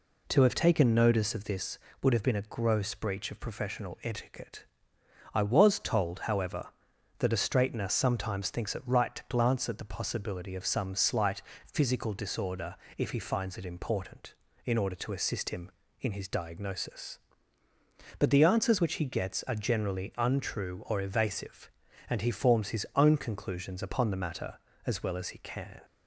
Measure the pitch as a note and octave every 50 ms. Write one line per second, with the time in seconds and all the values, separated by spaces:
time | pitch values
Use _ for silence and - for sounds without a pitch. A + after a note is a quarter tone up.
0 | _ _ _ _ _ - - C#3+ C3 B2 - - - E3+ E3 - C3+ A#2+ A2+ A#2
1 | A#2 A#2 A2+ A2+ G#2 - - G#2 G2+ - G2 F#2+ - - - - - - - _
2 | - C3+ B2 A2 G#2 C3 A2 G#2 G2+ - - - A#2 A2+ A2 G#2+ G2+ - - -
3 | - G#2 F#2+ G2 - - G2+ - - A#2 G2+ - A2+ G2 - - G#2+ F#2 F#2 -
4 | - A#2+ G#2 - - - - - - - - - - _ _ _ _ _ _ _
5 | _ _ _ - - - - G#2+ G#2 G#2 A2+ C#3+ G#3 G#3+ G3 - - - - G#2+
6 | F2+ E2+ F2 - - - A2 G2 F#2 F2 F2+ F2 - - _ _ _ _ _ _
7 | _ _ _ _ - A2+ A2 G#2 - - - C3 B2+ - - A2+ G2+ F#2+ - -
8 | - B2+ A#2+ G#2+ - A#2 G2+ G2 G2 - - B2 A2 - - - - A#2+ B2+ B2
9 | A#2+ - - - - _ - A#2+ A#2 B2 C3 B2+ - - G#2 - G2+ - - -
10 | G#2 - - A2 G2 G#2+ F#2+ F2+ F2+ F#2 F#2 F#2 - - - A2+ G2 F#2+ F#2+ -
11 | - - - A2+ G#2 G2 F#2+ - - - - - - - - - C#3+ A#2+ B2+ A#2
12 | - A2+ G#2 - G#2 - - - G2+ F#2 F#2 F#2 F2 E2+ - - - - - -
13 | B2 - - A2+ - - A#2 G2 F#2+ F#2+ - - F#2 F2+ F2 F2 - - A2+ G2
14 | F#2 - - - - - - _ _ _ _ _ _ - A#2 A#2 G2+ F#2+ F#2 -
15 | - - G2+ F2+ - - - G2+ - - - F2+ F2 F2+ _ _ _ _ _ _
16 | - A#2+ G2 G2 F#2+ - - F#2 E2+ E2 E2+ F2 G2+ G2 F#2+ - - - - -
17 | - - - _ _ _ _ _ _ _ _ _ _ _ _ _ _ _ _ -
18 | - - - - - B2 C#3 C#3 D3+ E3+ G#3+ A#3 - - A3 - F3 D#3 - -
19 | D3+ C3 - A2+ F#2 F#2+ - - - - A#2 A2 G#2 - A#2+ A2 G#2+ G2+ F#2+ F#2
20 | F#2+ G2 - - A#2 B2 C3+ C#3 - - - A2 F#2+ F2+ F#2 F#2 - - A2 G2
21 | G2 G2 F#2+ A#2 A2 G#2+ - - - - - - - - _ _ _ _ _ -
22 | - - B2 G#2 G2 A#2+ A2 - - B2+ A#2+ A2 G#2 - - G#2 - - _ C#3+
23 | D3 D3+ D#3 C#3+ - A#2+ G#2 - - - F#2 F2 - - F#2 F#2 G2 - - -
24 | B2 A2 G2 F#2+ F#2 E2+ E2 - - - - - _ _ _ _ - - A2 -
25 | - G2 F2 F2+ F2+ - - - - - - G#2 F#2 F#2+ G2 - - _ _ _
26 | _